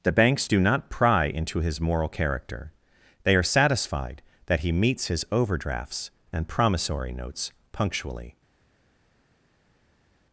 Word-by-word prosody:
The - - +3
banks 120 +5 +5
do 105 - +3
not 105 +9 +2
pry 115 - +4
into 80 +3 -3
his 80 -1 -3
moral 80 -1 0
character: 80 +1 -5 0.5
they 95 0 +5
are 90 - +5
satisfied 65 -6 +2 0.2
that - - +1
he 85 -2 -1
meets 115 +10 +1
his 85 -3 -2
overdrafts 90 - -2 0.2
and 80 +1 -4
promissory 80 - 0
notes 60 -1 -7 0.2
punctually. - - -5
85 Hz, 120 wpm, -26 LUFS, 75-100 Hz, 0.5 s, banks